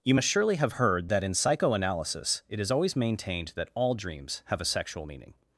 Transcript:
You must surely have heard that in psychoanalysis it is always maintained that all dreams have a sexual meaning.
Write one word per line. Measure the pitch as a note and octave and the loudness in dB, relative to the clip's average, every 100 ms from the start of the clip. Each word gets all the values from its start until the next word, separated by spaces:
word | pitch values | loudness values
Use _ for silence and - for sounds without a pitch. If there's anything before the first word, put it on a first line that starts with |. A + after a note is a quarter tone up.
You | B2+ | 4
must | C3 - | 4 4
surely | G3+ G#3+ F3+ | 2 2 2
have | C3+ | 0
heard | - A#2+ F2+ F2 | 2 2 2 2
that | G2+ | 0
in | F#2+ | 2
psychoanalysis | F#2 C#3+ D3+ E3 G#2+ F#2 F2 D2+ - - - _ | 0 2 2 2 2 2 0 -4 -6 -4 -4 _
it | G#2+ | -4
is | G2 | 0
always | C3 F#3 | 2 2
maintained | C3 A2+ G#2+ - F2 D#2+ | 2 0 0 -2 -4 -4
that | - E2 | -6 -6
all | A#2 B2+ | 0 0
dreams | A#2 F#2+ D2 C#2+ - - | 0 -4 -8 -10 -12 -6
have | - | -4
a | |
sexual | F2 F#2+ E2+ F2 | -2 -4 -4 -8
meaning. | D2+ C2+ - - _ | -10 -12 -18 -20 _